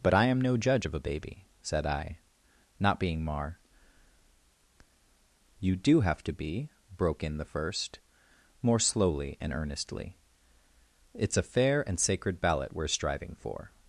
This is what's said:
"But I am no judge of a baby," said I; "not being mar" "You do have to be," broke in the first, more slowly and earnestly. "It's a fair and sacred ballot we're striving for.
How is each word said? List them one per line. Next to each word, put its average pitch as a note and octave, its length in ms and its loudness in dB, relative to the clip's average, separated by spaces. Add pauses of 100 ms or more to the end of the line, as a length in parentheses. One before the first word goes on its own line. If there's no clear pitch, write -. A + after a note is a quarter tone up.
"But F2+ 100 6
I G2+ 120 8
am B2+ 160 2
no B2+ 160 2
judge A#2+ 280 2
of E2 100 -4
a D#2 60 -4
baby," - 460 -8 (160)
said D2+ 240 -2
I; D2+ 320 -4 (600)
"not G2 200 2
being D#2+ 260 -2
mar" D2 360 -4 (2000)
"You F#2 180 2
do C#3+ 240 4
have F2 240 0
to E2 80 -4
be," D#2+ 380 -6 (260)
broke E2+ 260 0
in D2+ 140 -4
the D2+ 80 -6
first, - 560 -6 (640)
more A#2 180 4
slowly D2+ 600 2
and D#2 120 -4
earnestly. D2 640 -6 (1000)
"It's - 220 -2
a G2 60 2
fair C3+ 460 2
and F2 120 -4
sacred F#2+ 400 -2
ballot D2+ 320 0
we're D#2 160 -4
striving - 460 -4
for. - 380 -10 (160)